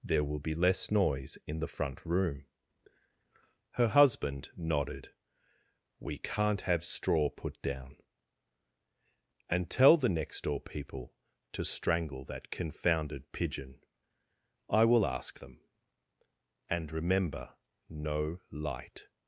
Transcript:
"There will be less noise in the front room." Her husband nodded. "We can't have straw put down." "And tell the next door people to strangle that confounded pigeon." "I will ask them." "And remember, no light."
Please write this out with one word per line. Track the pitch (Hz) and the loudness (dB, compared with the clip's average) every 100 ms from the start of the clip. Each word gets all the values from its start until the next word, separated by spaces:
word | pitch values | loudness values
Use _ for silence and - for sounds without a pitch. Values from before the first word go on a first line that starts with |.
"There | - 78 | 2 2
will | 73 76 | 2 -2
be | 78 | -2
less | 78 90 92 - | 2 2 2 0
noise | 104 85 69 67 - | 2 2 0 -6 -10
in | - 80 | -6 -4
the | 76 | -4
front | - 73 67 | -2 -4 -4
room." | 80 87 92 71 - _ _ _ - _ _ _ _ _ _ _ _ | 0 2 2 -2 -12 _ _ _ -20 _ _ _ _ _ _ _ _
Her | - 117 | 0 4
husband | 135 143 - 69 69 - - | 6 6 4 -4 -4 -10 -6
nodded. | 80 76 69 67 - _ _ _ _ _ _ _ _ _ | 0 0 0 -6 -12 _ _ _ _ _ _ _ _ _
"We | - 73 | -6 -6
can't | - - 107 104 | -4 0 0 0
have | - 87 | 0 0
straw | - - - 82 73 | 0 -4 0 2 2
put | - 76 - | -2 -8 -4
down." | 73 65 65 67 _ _ _ _ _ _ _ _ _ _ _ _ _ _ - | -4 -4 -8 -16 _ _ _ _ _ _ _ _ _ _ _ _ _ _ -2
"And | 90 87 | 0 0
tell | - 135 165 | 6 6 8
the | 127 | 4
next | 82 73 - | 0 -2 -4
door | 76 71 | -2 -2
people | - 76 69 65 62 _ _ _ _ | -4 -8 -6 -8 -10 _ _ _ _
to | - | -6
strangle | 85 - - 85 78 67 | -4 -2 0 0 0 -6
that | 69 65 - | -8 -10 -8
confounded | - 82 - 87 82 76 71 - | -6 -4 0 2 2 0 -6 -10
pigeon." | - 80 - 67 69 _ _ _ _ _ _ _ _ - | -4 -2 -2 -10 -16 _ _ _ _ _ _ _ _ 0
"I | 110 | 4
will | 113 120 | 6 4
ask | 78 64 - - | 2 -2 -6 -10
them." | 67 65 _ _ _ _ _ _ _ _ _ _ _ | -16 -16 _ _ _ _ _ _ _ _ _ _ _
"And | 87 78 | -4 -2
remember, | 80 85 95 87 65 62 _ _ _ _ | -2 2 2 2 -4 -10 _ _ _ _
no | 76 76 76 76 87 _ | -6 -2 0 -2 -6 _
light." | 73 76 64 - - - _ | -6 -6 -6 -10 -18 -18 _